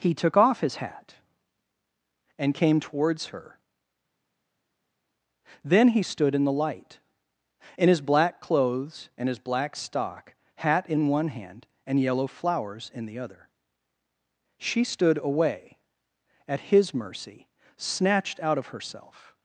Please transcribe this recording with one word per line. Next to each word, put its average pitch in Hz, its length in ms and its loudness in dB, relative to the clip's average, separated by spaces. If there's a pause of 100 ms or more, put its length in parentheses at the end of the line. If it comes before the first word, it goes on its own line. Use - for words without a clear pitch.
He 170 140 0
took 170 200 -2
off 226 260 4
his 143 160 -4
hat, - 400 -14 (1200)
and 143 180 0
came 156 240 4
towards 156 480 -2
her. - 320 -16 (2000)
Then 202 240 6
he 220 160 4
stood 143 320 0
in 143 80 2
the 139 80 2
light, 143 480 -6 (760)
in 175 100 6
his 170 140 6
black 147 400 2
clothes 135 760 -2
and 123 100 -4
his 127 120 -2
black 127 360 -4
stock, - 600 -8 (220)
hat 160 300 0
in 151 220 0
one 147 200 0
hand 107 380 -12 (200)
and 135 120 0
yellow 131 280 0
flowers 113 680 -6
in 113 120 -8
the 107 120 -12
other. 98 300 -14 (1120)
She - 240 -4
stood 165 400 2
away, 143 560 -2 (680)
at 139 260 -2
his 202 180 4
mercy, 107 540 -10 (300)
snatched - 640 0
out 156 180 0
of 131 100 -8
herself. - 640 -16 (140)